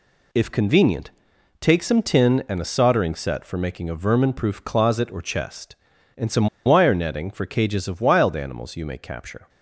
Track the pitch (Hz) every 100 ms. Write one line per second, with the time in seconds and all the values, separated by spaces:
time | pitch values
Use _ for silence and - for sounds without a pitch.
0 | _ _ _ 117 110 - 104 165 151 73
1 | - _ _ _ _ _ - 175 - 233
2 | - 139 123 131 - 92 85 - 123 120
3 | 85 78 - 71 - 90 90 - 85 80
4 | 101 120 135 127 107 - - 113 113 113
5 | - 101 - 90 58 - - - _ _
6 | _ - 113 120 104 _ 123 170 165 90
7 | 82 76 87 - 95 - 110 101 98 87
8 | 120 180 117 78 69 60 58 - 76 67
9 | - 62 - - _ _